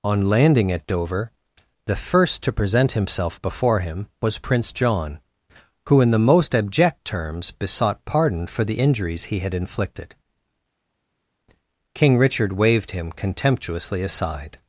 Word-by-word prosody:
On 100 -1 0
landing 115 -2 +4
at 85 -4 -6
Dover, 90 +4 -4 0.6
the - - -2
first 180 0 +2
to - - 0
present 120 +4 +1
himself 95 -4 -1
before 115 -5 0
him 90 +4 -8
was 110 -1 -1
Prince 120 -4 -1
John, 90 - -2 0.7
who, 140 -2 +7
in 120 - +4
the 110 -1 +3
most 155 0 +4
abject 120 - +1
terms 85 -2 -3
besought - - 0
pardon 150 - -1
for 115 - -3
the 110 +3 -3
injuries 100 -11 +1
he 105 - -5
had 95 0 -5
inflicted. 90 0 -7 1.8
King 140 -5 +4
Richard 120 -6 +2
waved 110 +1 +2
him 85 -3 -8
contemptuously 95 -2 -2
aside. 95 - -4
105 Hz, 140 wpm, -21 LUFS, 90-125 Hz, 1.8 s, who